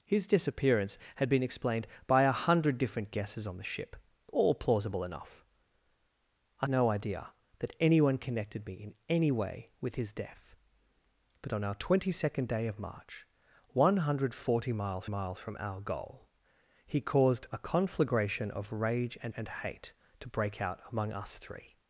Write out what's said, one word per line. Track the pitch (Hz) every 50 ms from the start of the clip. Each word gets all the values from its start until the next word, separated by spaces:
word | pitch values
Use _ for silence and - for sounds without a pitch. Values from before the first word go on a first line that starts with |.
| _
His | _ 202 214 185
disappearance | - 208 185 - - - - 139 135 123 107 98 101 - - - - -
had | - 139 120
been | 139 131 127
explained | 123 - - - 123 113 113 113 - - - -
by | - 131 131 135
a | 135
hundred | 123 - - - 170 170 151 151 131
different | 123 131 117 - 117 107 104
guesses | - 107 98 - - 113 107
on | 104 90
the | 90 95
ship | - - - - _ - - _ _ _ _ _ -
all | - 294 - 175 139
plausible | - - 135 117 104 101 107 101 90 90
enough. | 90 85 71 - - - - _ _ _ _ _ _ _ _ _ _ _ _ _ _ _ _ _ _ _ _ _ _ _ _
I | - 139
no | 135 127 123 113
idea | 104 104 107 110 92 82 78 - _ _ _ _ _ _
that | - - - _
anyone | 165 160 165 160 147 139 135
connected | 127 - 131 120 113 104 104 - 110 107
me | - 92
in | 98 104 107 - _ _
any | - 170 165 165 151
way | 131 113 101 92 85 - - - _ _
with | - 123 -
his | - 117 104
death. | - - 104 - - - _ - - _ _ _ _ _ _ _ _ _ _ _ _ _ _ _ _ _
But | - - 117
on | 104 104
our | 101 101
twenty | - - - 180 190 - 190
second | 170 - - 147 - - 127
day | 113 120 110 113
of | 113 101 110
march, | 101 85 - - - - - - - _ _ _ _ _ _ _ _ _
one | _ 127 139 180 202
hundred | 196 160 147 143 135 139 127 -
forty | - - - 117 117 110 123
miles | 113 107 101 98 92 92 -
miles | - 104 101 98 92 92 -
from | - - 104 -
our | 92 104 95 95
goal, | 101 104 90 69 - - - - - _ _ _ _ _ _ _ _ _ _ _ _
he | _ - 143
caused | - - - 139 131 131 127 - - -
a | - -
conflagration | - - - 175 196 180 - - 151 120 127 113 104 104 - - 117 101
of | - 101 101 -
rage | 113 107 110 110 117 123 123 117 - -
and | - 117 -
and | - 110 101
hate | - - - 101 - - - - _ _ _ _ _ _
to | - 117
break | - 120 107 104 104 -
out | 104 90 87 - - -
among | 123 113 107 107
us | 110 98 98 - - -
three. | - - - - - - _ _ _